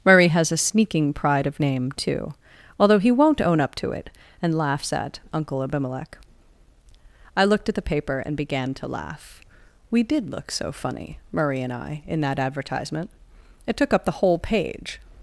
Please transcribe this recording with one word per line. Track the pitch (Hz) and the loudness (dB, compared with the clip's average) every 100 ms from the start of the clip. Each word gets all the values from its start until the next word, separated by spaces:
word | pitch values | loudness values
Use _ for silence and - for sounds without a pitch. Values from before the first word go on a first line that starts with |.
Murray | 190 185 175 | 8 8 8
has | 170 160 | 4 2
a | 160 | 0
sneaking | - 214 214 160 147 | 2 2 2 2 0
pride | 147 147 143 | 0 2 2
of | 139 - | 0 0
name | 139 131 127 | 0 0 -2
too, | - - 135 - - _ - - - | -4 -4 -4 -6 -12 _ -20 -20 2
although | 202 208 | 6 6
he | 220 | 4
won't | 247 311 294 | 6 4 4
own | 175 165 | 2 2
up | 139 | 0
to | - - | -2 -6
it | - - - - - | -6 -10 -20 -20 -4
and | 170 160 | -2 0
laughs | 147 139 - | 0 -2 -4
at | 147 135 - - | -4 -6 -10 -8
Uncle | 156 151 135 | -6 -4 -4
Abimelech. | 131 143 131 131 156 - - _ _ _ _ _ - - - _ - - | -4 -4 -4 -6 -12 -18 -20 _ _ _ _ _ -20 -20 -20 _ -6 2
I | |
looked | 202 208 - | 4 2 0
at | |
the | 202 | -4
paper | - 147 143 135 | -2 -4 -2 -6
and | 131 151 | -4 -6
began | 143 139 131 | -4 -4 -4
to | 135 139 | -6 -8
laugh. | 123 76 147 - - - - _ _ _ | -8 -10 -14 -18 -20 -20 -20 _ _ _
We | 233 | 0
did | 226 302 196 | 2 -2 -2
look | - - | -10 -8
so | - - | -6 -6
funny, | - 135 117 - - - | -6 -6 -6 -10 -14 -8
Murray | 165 151 135 | -2 -2 -2
and | 127 | -4
I, | 120 139 151 156 | -8 -8 -10 -6
in | 160 | -2
that | 143 135 | -2 -2
advertisement. | 131 143 - - - 156 185 - - - - - - | -2 -4 -6 -6 -6 -8 -10 -14 -20 -20 -20 -12 -8
It | 220 | -2
took | - | 2
up | 196 | 2
the | - | 0
whole | - 190 170 | 0 2 2
page. | - 220 98 - - - - - | 0 -2 -2 -8 -12 -14 -18 -20